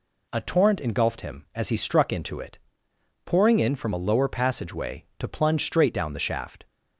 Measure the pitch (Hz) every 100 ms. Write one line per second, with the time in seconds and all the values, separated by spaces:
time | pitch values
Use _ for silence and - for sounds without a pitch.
0 | _ _ _ 117 - 175 208 202 120 110
1 | 113 - 78 67 - 117 113 110 - 165
2 | 131 92 78 73 64 - _ _ _ _
3 | _ _ - 175 214 226 117 139 110 90
4 | 90 113 135 120 127 - 87 87 64 65
5 | _ _ 107 - 151 160 - 165 143 101
6 | 80 73 - 69 62 - - _ _